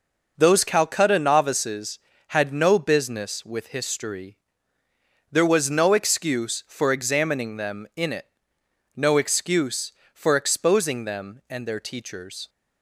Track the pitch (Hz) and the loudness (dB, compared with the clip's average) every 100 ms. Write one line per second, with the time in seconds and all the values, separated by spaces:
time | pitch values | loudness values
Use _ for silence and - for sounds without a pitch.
0 | _ _ _ - 160 190 - 175 160 - | _ _ _ 4 6 6 2 0 0 2
1 | 196 196 143 151 143 131 120 104 107 - | 4 4 4 4 4 -2 -4 -8 -10 -14
2 | _ _ _ 156 143 143 165 202 151 151 | _ _ _ 0 0 2 4 4 4 2
3 | 127 113 101 - 110 113 - 131 120 - | 0 -8 -8 -10 -8 -8 -8 -10 -8 -8
4 | 113 95 95 _ _ _ _ _ _ _ | -8 -10 -12 _ _ _ _ _ _ _
5 | _ _ _ 147 170 160 139 151 175 208 | _ _ _ 2 4 4 2 2 4 4
6 | - - 165 123 117 - _ - 139 135 | 2 -2 -2 -4 -4 -8 _ -2 0 0
7 | 123 143 160 139 117 107 104 101 107 - | -2 0 0 -2 -6 -6 -8 -8 -14 -6
8 | 165 104 _ _ _ _ _ _ _ - | -6 -6 _ _ _ _ _ _ _ -2
9 | 147 147 135 - - 180 131 - - _ | 2 2 0 -4 0 -2 -2 -6 -10 _
10 | _ _ 160 139 - - 165 208 156 123 | _ _ 0 0 0 0 2 2 0 -6
11 | 110 101 98 117 _ 127 117 107 - 123 | -6 -8 -10 -16 _ -10 -6 -8 -8 -12
12 | - 95 92 - - _ _ _ | -12 -14 -14 -14 -16 _ _ _